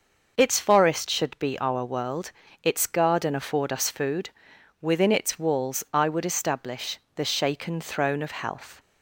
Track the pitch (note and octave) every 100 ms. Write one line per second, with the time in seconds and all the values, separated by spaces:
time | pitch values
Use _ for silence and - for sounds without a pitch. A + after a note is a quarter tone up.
0 | _ _ _ - B3+ - - G3+ F3 D#3
1 | - - D3 - C#3+ C3 C3 B2+ B2 B2+
2 | B2 D3 F3+ _ - - E3 - - -
3 | E3 E3+ D#3+ C#3 - D3+ C#3 C3 - -
4 | C#3 D#3 - _ - - _ _ D#3 E3
5 | G3+ A3 - - D#3+ C#3 C3 C3+ - D3
6 | D#3 D#3 F3 - F3 C#3 B2 B2+ - -
7 | _ - C#3+ - C#3+ D3 - E3 - -
8 | C#3 C#3+ D3+ - - - - - _ _